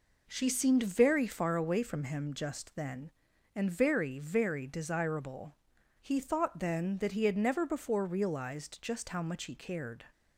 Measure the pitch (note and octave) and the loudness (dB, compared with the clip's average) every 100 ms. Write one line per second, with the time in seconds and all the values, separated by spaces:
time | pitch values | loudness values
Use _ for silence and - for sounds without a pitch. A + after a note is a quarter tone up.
0 | _ _ _ - C4 - C4 C4 A3 F3+ | _ _ _ -2 0 2 6 6 4 6
1 | B3+ D#4 A3+ - E3+ E3+ D#3+ F#3 A#3+ D3+ | 6 6 0 0 0 2 2 0 0 -4
2 | C3+ D3 D3 C#3 D3 - - - C#3+ B2+ | -4 -4 -4 -6 -6 -8 -12 -8 -8 -8
3 | D3+ _ _ _ _ G3+ G3 F3 C4+ C#4+ | -14 _ _ _ _ -2 -2 4 4 4
4 | D3 C3 D3 G#3+ G#3+ D3 C3+ E3 D#3 E3 | 0 -6 -2 0 2 -2 -4 -8 -4 0
5 | E3 D#3 C#3 C3 D3 _ _ _ _ _ | 0 -2 -6 -12 -14 _ _ _ _ _
6 | - C4+ - D#4 E4 D#3+ F3 E3 F3+ F#3+ | -2 -2 0 0 0 0 -2 0 -2 -2
7 | G3+ G3 G#3+ G3 A3+ C4+ D#4+ D#4 - G#3+ | -2 2 2 4 2 2 -2 -2 0 0
8 | F#3+ F#3 G3+ C#3+ B2+ D3 - - - A#3 | 0 0 0 -2 -4 -8 -10 -10 -6 -6
9 | - F3+ E3 F3 - B2 - F3 B2 A#2 | -4 -4 -4 -6 -8 -12 -6 -6 -6 -10
10 | - _ _ | -18 _ _